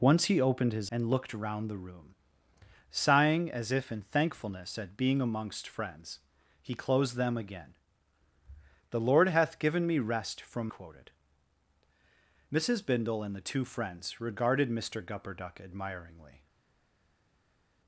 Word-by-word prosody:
Once 155 +7 +7
he 185 -4 +4
opened 130 -2 +3
his 105 -3 -3
and 120 0 -1
looked 130 -2 0
round 105 0 -4
the 105 -2 -6
room, 90 -4 -15 0.8
sighing 155 +4 +5
as 120 0 -4
if 135 -1 0
in 110 -2 -6
thankfulness 100 - -2
at 100 -3 -9
being 130 +1 +3
amongst 110 -4 -4
friends, 85 -8 -8 0.4
he 125 - -7
closed 130 0 +1
them 120 -1 0
again. 100 -5 -11 1.2
"'The 115 - -1
Lord 145 +10 +7
hath 165 -2 +3
given 170 +3 +2
me 165 -3 +2
rest 115 -4 -2
from 115 -2 -6
quoted. 110 - -13 1.4
Missus 200 - +2
Bindle 115 - 0
and 100 -1 -6
the 95 - -11
two 130 +3 -2
friends 110 -7 -7
regarded 120 +4 +2
Mister 115 -1 -4
Gupperduck 95 -3 -10
admiringly. 85 -7 -11
115 Hz, 135 wpm, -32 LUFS, 100-135 Hz, 1.4 s, Once